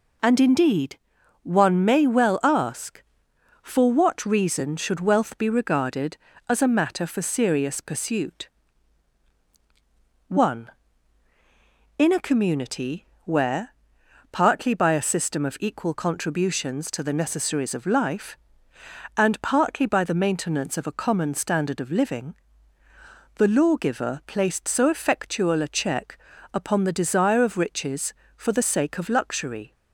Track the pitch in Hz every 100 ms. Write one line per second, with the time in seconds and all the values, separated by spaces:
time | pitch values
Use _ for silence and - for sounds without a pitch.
0 | _ _ 226 247 262 262 339 185 139 -
1 | _ _ _ _ - 180 196 180 196 277
2 | 285 233 233 190 277 285 123 - - -
3 | _ _ _ _ _ _ - - 247 247
4 | 359 - 202 214 185 - 135 156 - 170
5 | 185 208 220 - 220 233 - 151 127 131
6 | 147 - _ - - 233 262 226 147 -
7 | 175 - 175 - 220 147 139 - - 151
8 | - 220 147 _ - _ _ _ _ _
9 | _ _ _ _ _ _ _ _ _ _
10 | _ _ _ 190 208 117 113 _ _ _
11 | _ _ _ _ _ _ _ _ _ -
12 | 311 359 - 254 196 147 127 - 127 170
13 | _ _ - 160 127 139 240 _ _ _
14 | _ _ _ - 185 - 254 214 170 156
15 | - 175 - 160 143 - 208 - 175 151
16 | 175 160 165 151 185 - 135 131 160 -
17 | 147 147 160 156 - 151 127 127 165 254
18 | 185 185 - - _ _ _ - - -
19 | - - 220 214 - 277 311 - 262 196
20 | 180 170 196 185 175 151 139 - 151 -
21 | - 202 151 139 - 165 147 135 127 185
22 | 269 123 131 - _ _ _ _ _ -
23 | - - _ - 208 220 330 320 139 117
24 | 120 135 - 214 190 - - - 269 320
25 | - - - - 175 160 151 - 196 131
26 | - - _ - - 190 - 202 185 180
27 | 165 190 190 226 240 180 170 - 147 139
28 | - - _ _ - 226 233 - 147 -
29 | 170 226 - - 143 113 107 _ _